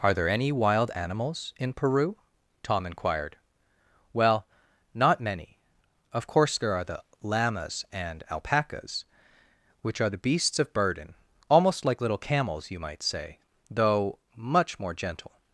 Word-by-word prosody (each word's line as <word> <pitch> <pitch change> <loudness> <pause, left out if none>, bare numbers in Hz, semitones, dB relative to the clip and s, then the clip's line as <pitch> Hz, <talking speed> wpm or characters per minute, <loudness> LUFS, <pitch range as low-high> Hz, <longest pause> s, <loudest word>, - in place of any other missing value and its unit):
"Are 100 0 +5
there 85 - +1
any 125 +10 +2
wild 115 -3 +3
animals 110 - -4
in 130 -1 -3
Peru?" 140 +8 +1 0.5
Tom 95 - 0
inquired. 85 -1 -3 0.8
"Well, 115 -3 +4 0.5
not - - +5
many. - - -6 0.5
Of 115 0 -4
course 150 -1 +4
there 110 -3 0
are 90 0 -1
the - - -9 0.2
llamas 110 0 -1
and 85 -4 -7
alpacas, 145 - -2 0.8
which 115 +2 -4
are 110 - +3
the 100 - -7
beasts 155 - +2
of 150 -1 +1
burden 100 -4 -1 0.4
almost 175 +4 +7
like 130 -3 +1
little 110 -4 0
camels 130 - -1
you 90 -2 -9
might 75 -2 -10
say, - - -3 0.3
though 105 -3 +2 0.2
much 145 +10 +2
more 90 -4 -5
gentle. - - -8
115 Hz, 145 wpm, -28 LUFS, 95-140 Hz, 0.8 s, almost